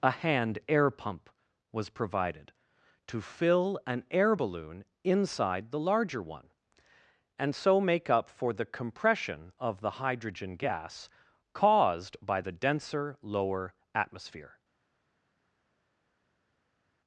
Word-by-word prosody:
A 130 - +8
hand 125 -6 +1
air 145 -2 +6
pump 105 - -9 0.4
was - - -5
provided - - -3 0.5
to 115 - -6
fill 180 - +2
an 125 -1 -3
air 205 +5 +5
balloon 90 - -4 0.2
inside 145 - +1
the 150 - -1
larger 185 - +1
one 80 -2 -14 0.9
and 140 +1 -1
so 195 0 +5
make 170 -3 +2
up 115 -1 +4
for 120 -2 -2
the - - -4
compression 120 - -1
of 115 -5 -3
the 105 -1 -1
hydrogen 110 -7 -4
gas - - -5 0.4
caused 95 - +4
by 95 - -1
the 95 0 -6
denser, 145 - -2
lower 95 -3 -3 0.2
atmosphere. - - -5
125 Hz, 115 wpm, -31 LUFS, -, 0.9 s, A